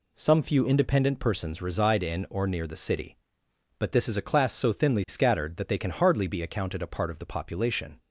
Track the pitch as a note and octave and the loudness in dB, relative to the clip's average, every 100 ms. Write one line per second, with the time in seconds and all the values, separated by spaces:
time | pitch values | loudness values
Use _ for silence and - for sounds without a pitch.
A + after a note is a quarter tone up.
0 | _ - - D#3 - C#3+ B2 C3+ C3 C#3 | _ -4 2 2 4 2 4 2 4 2
1 | C3+ C#3 A#2+ G2 D#2+ D#2+ F2+ F2 G#2+ G#2+ | 2 0 0 0 -4 -4 -4 2 2 2
2 | E2+ E2+ F#2+ G2 G2 F2 D#2+ D2 - F2+ | 0 -4 -4 -2 -2 -2 -4 -2 -2 -2
3 | - _ _ _ _ _ _ _ G#2 B2 | -4 _ _ _ _ _ _ _ 0 2
4 | A#2 G2+ - D3+ C3 - B2 G2+ D3 A2+ | 2 -2 0 2 2 2 0 2 0 0
5 | F#2+ - B2+ F#2+ D2+ E2+ G2 G2+ F#2+ D#2+ | 0 2 2 2 -2 -6 -4 -2 -2 2
6 | F#3 C3 F#2 F2 E2+ A2 F#2+ E2+ F2 - | 2 2 0 -2 -4 -4 -4 -6 -6 -4
7 | E2+ E2 - E2 - F2 A#2 - D#2+ - | -4 -4 -8 -8 -6 -4 -2 -2 -8 -16
8 | _ | _